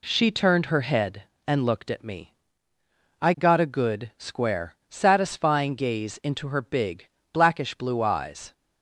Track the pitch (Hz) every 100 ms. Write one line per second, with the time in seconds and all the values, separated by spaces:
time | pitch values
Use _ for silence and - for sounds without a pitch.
0 | - - 226 214 190 175 - 156 123 127
1 | 98 98 - _ - 143 120 110 - 117
2 | 113 92 80 _ _ _ _ _ _ _
3 | _ _ 160 175 175 165 160 131 120 107
4 | 113 _ - - 117 92 85 _ _ -
5 | 202 196 190 - 156 147 139 127 131 110
6 | 107 - 147 139 139 139 127 139 101 87
7 | - _ _ 160 170 160 135 - 127 120
8 | 107 87 71 - - _ _ _